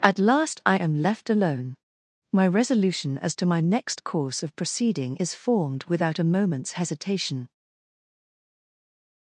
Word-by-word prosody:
At 200 -2 +6
last 270 +11 +3
I 190 - +6
am 155 -4 0
left 210 +6 -1
alone. 145 - 0 0.6
My 190 -2 +5
resolution 190 - +1
as 160 +1 -3
to 185 - -2
my 170 -2 +2
next 195 +10 0
course 140 -6 -3
of 165 -2 -8
proceeding 170 - -2
is 175 0 -3
formed 160 - -1
without 170 -2 -1
a 175 - +1
moment's 170 -5 0
hesitation. 165 -6 -4
175 Hz, 135 wpm, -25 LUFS, 150-200 Hz, 0.6 s, At